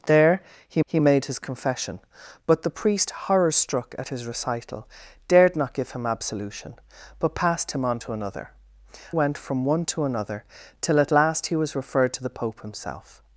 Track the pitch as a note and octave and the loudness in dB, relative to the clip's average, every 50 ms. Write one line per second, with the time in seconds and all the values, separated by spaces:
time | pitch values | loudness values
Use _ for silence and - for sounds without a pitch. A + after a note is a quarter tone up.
0 | - - D#3 D#3 D#3 D#3+ F3+ F#3 - - - - _ _ - E3 D#3 _ - E3 | 4 6 6 6 8 6 4 2 -2 -16 -20 -20 _ _ -2 -2 0 _ 2 4
1 | D3 C#3+ C#3+ C#3 - - B2+ - - - B2+ - - C3+ B2+ - - - F2 F#2 | 4 6 4 4 2 -2 -8 -8 -8 -10 -10 -4 -4 -4 -4 -4 -8 -10 -10 -12
2 | _ _ _ - - - - _ _ - D#3+ D#3+ - E3 - - - G#3+ G#3 F#3+ | _ _ _ -20 -20 -20 -20 _ _ 2 2 2 2 -6 -6 0 0 0 0 0
3 | - - - - - - G3 F#3+ F3+ D#3+ D3+ - - - - B2+ B2 _ - - | -4 -6 -6 -12 -2 0 2 4 4 2 2 0 -2 -2 -4 -4 -4 _ -12 -12
4 | B2+ - C#3 A#2+ A#2+ A#2 A#2 - - C3 A#2+ A#2+ - - - - - - - - | -8 -8 -8 -8 -8 -8 -8 -6 -4 -4 -4 -6 -6 -10 -12 -12 -12 -16 -20 -20
5 | - - - - - - F3+ F3+ F3+ F3+ F3+ D#3 C#3+ B2 - - B2+ - - B2+ | -20 -20 -20 -20 -2 6 8 8 8 8 4 0 -4 -2 -2 -4 -4 -4 -6 -6
6 | A#2+ A#2 A2+ - - - A#2+ G2+ G#2 G2+ G2+ - - - A#2+ - _ _ - - | -4 -4 -4 -4 -4 -8 -6 -6 -8 -8 -10 -12 -14 -14 -16 -18 _ _ -20 -20
7 | - - - - - D#3+ - - F3+ E3+ E3+ D#3+ - - - C#3 B2+ B2 A#2+ A#2 | -20 -20 -6 -4 -4 -2 -2 0 0 0 0 -2 -6 -6 -4 -2 0 0 -2 -2
8 | - - A2+ G#2+ G#2 G2 - - - - - - - - - - - - - - | -4 -6 -6 -4 -6 -6 -6 -8 -12 -12 -18 -20 -20 -20 -20 -20 -20 -20 -20 -20
9 | - - - E3 D3 C#3+ C#3+ - - - C#3 C3 B2+ C#3 D3+ E3+ E3+ - - E3 | -14 -6 -2 0 0 0 -2 -4 -6 -4 -2 0 2 2 0 0 0 -4 -4 -2
10 | D3 C3+ B2 A2 G#2 - G#2 G#2 - _ - - - - _ _ - - D3+ D3 | -2 -2 -2 -2 -4 -4 -8 -10 -10 _ -20 -20 -20 -20 _ _ -2 2 4 2
11 | C#3+ - D#3 C#3+ D3+ D#3+ D#3+ - - - E3+ D#3 D#3+ C#3+ - C#3 B2+ - - C#3 | 4 4 4 4 4 4 0 -4 -4 -2 -2 -2 -2 -2 -4 -6 -8 -2 2 2
12 | B2+ B2+ - - B2+ B2+ - - A#2+ A2+ A2 - - G#2+ G#2+ - - E2 - D2+ | 2 2 0 -6 -8 -8 -6 -4 -6 -6 -6 -8 -14 -14 -12 -10 -10 -10 -10 -12
13 | - - - - _ _ _ | -16 -20 -20 -20 _ _ _